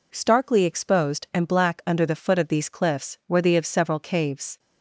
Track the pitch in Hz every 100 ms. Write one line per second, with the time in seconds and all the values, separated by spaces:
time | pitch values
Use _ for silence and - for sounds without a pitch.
0 | _ - - 233 269 220 175 - - 190
1 | 143 151 - 185 170 180 180 170 - 165
2 | 156 160 - 185 156 151 - - 175 139
3 | - - _ 180 175 170 156 - 170 156
4 | - 180 147 139 - - _ _